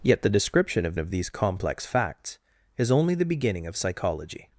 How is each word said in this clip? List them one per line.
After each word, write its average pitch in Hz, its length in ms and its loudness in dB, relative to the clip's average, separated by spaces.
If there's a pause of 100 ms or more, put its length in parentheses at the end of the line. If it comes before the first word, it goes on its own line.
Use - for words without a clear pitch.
Yet - 220 4
the 113 60 4
description 104 560 2
of 82 140 -2
of 80 120 -4
these 92 180 -2
complex 92 560 -2
facts - 540 -4 (380)
is 120 140 0
only 165 240 4
the 175 100 0
beginning 120 420 -2
of 85 80 -8
psychology. 82 840 -4